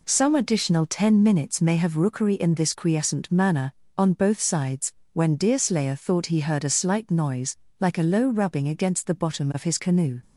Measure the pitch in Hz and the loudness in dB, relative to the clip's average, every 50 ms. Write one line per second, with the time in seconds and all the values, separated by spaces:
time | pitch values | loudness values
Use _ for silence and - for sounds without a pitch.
0 | _ - - - 262 285 311 294 220 - 226 202 - - 170 165 160 - - - | _ -4 0 2 2 4 4 2 2 0 0 -2 2 0 2 2 2 -2 -2 0
1 | 202 220 214 208 208 220 208 160 135 - - - 165 165 170 165 180 175 156 151 | 2 4 6 6 6 4 4 2 0 -2 -2 0 2 2 2 2 0 0 0 0
2 | 165 214 - - 220 208 202 190 - 170 165 160 160 156 - - - 170 160 151 | 0 0 0 0 0 0 0 0 2 0 2 2 0 -2 -4 -2 -2 0 0 0
3 | 151 - - 143 - - 175 180 190 196 170 139 131 135 _ - - - _ - | -2 -2 -4 -6 -4 0 0 2 2 2 2 0 -2 -4 _ -12 -20 -10 _ 0
4 | 196 190 175 - 196 202 214 - - - 185 156 135 131 135 135 - - _ - | 2 2 2 2 2 0 0 0 -2 -2 -2 -2 -2 -2 -4 -6 -8 -10 _ -14
5 | - _ _ 165 165 160 151 143 185 214 262 269 - - 190 151 139 135 139 143 | -20 _ _ 0 0 0 0 2 2 0 0 0 0 -2 0 0 0 -2 -4 -4
6 | - - 185 175 170 - 165 156 143 160 156 143 143 143 - - - 180 196 220 | -2 -2 -2 -2 0 -2 -2 -2 0 0 -2 -2 -2 -2 -2 -2 0 0 -2 -2
7 | 220 - 175 165 156 143 131 127 127 135 - - - - _ _ 190 180 - 185 | -2 -2 -2 0 0 -2 -4 -4 -6 -8 -10 -12 -20 -20 _ _ -2 -2 0 0
8 | 160 165 185 214 254 269 233 214 202 185 - 147 139 147 156 - 190 185 180 - | 0 2 2 2 0 0 0 0 -2 -2 -2 -2 -2 -2 -2 -2 -2 -2 -2 -2
9 | - - 170 - 170 160 151 - 147 139 - 143 - 170 156 - - 185 180 180 | -2 -4 -4 -2 -2 -4 -2 -2 -4 -2 -4 -2 -4 -4 -4 -2 0 0 2 2
10 | 170 135 123 123 - _ _ | 2 0 -4 -8 -14 _ _